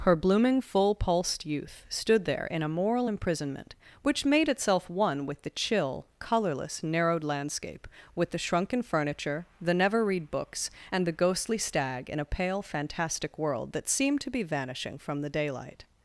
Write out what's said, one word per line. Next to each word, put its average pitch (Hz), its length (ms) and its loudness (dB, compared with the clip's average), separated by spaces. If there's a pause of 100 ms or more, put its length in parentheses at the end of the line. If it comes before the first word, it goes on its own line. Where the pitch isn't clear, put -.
Her 180 140 6
blooming 220 460 4
full 202 340 2
pulsed - 500 0
youth - 420 -6
stood 220 380 2
there - 240 -2
in 160 140 -2
a 151 60 -2
moral 214 380 0
imprisonment 160 680 -4 (260)
which - 220 0
made 294 240 4
itself 202 400 2
one 170 380 0
with 160 160 -8
the 165 80 -6
chill, - 560 -2 (140)
colorless, 160 640 0
narrowed 165 400 2
landscape, 143 640 -4 (260)
with 170 160 0
the 175 80 -4
shrunken 196 460 0
furniture, 147 640 -2 (120)
the 175 140 2
never 202 300 4
read 185 260 0
books, - 400 -4 (220)
and 185 140 2
the 170 60 0
ghostly 180 440 2
stag 131 540 -2
in 151 100 -2
a 147 60 -2
pale 190 340 -2
fantastic 156 760 -4
world 139 340 -2
that - 160 -4
seemed 277 320 2
to - 100 -6
be 247 120 -2
vanishing 131 560 -4
from 143 240 -4
the 147 80 -4
daylight. 143 560 -4 (180)